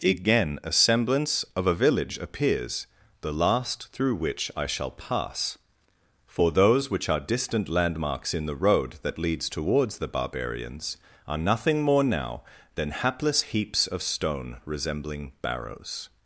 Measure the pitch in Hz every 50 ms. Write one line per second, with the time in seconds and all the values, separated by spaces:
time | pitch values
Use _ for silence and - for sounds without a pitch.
0 | - 92 95 87 90 104 113 117 92 76 73 - - 82 - - - - 113 120
1 | 117 113 131 143 151 151 - - - - _ 95 90 92 87 87 120 151 139 90
2 | 69 - - - 90 - - - 147 135 85 65 60 60 - - - _ _ _
3 | _ _ _ _ - 80 76 78 85 92 110 127 123 - - - - - - -
4 | 135 135 117 82 78 73 69 - - - - 78 73 71 - - 71 64 - -
5 | - - 123 107 60 - - - - - - _ _ _ _ _ _ _ _ _
6 | _ _ _ _ _ _ - - 87 82 76 92 95 107 120 139 135 - 104 90
7 | - - 80 76 71 - 113 127 - - - 110 98 - 80 87 87 85 80 80
8 | 80 73 67 64 - - - 82 78 76 73 67 90 101 101 80 65 65 - -
9 | - 73 - - 82 85 80 73 - - - 82 78 85 113 139 135 107 - -
10 | 78 67 - 67 64 64 - 64 62 60 58 60 58 60 65 78 - - - _
11 | _ - - _ _ - 76 78 82 95 113 117 - 165 151 151 151 147 143 139
12 | 139 131 101 73 64 58 58 - - - - - - _ _ - 78 76 73 -
13 | - 127 131 - 147 151 143 - - - - 107 104 - - - - - - 90
14 | - - - - 90 80 76 67 64 62 60 60 _ 73 76 71 65 80 76 76
15 | 71 73 73 73 71 67 - _ - 58 62 62 57 55 - - - - - -
16 | - - _ _ _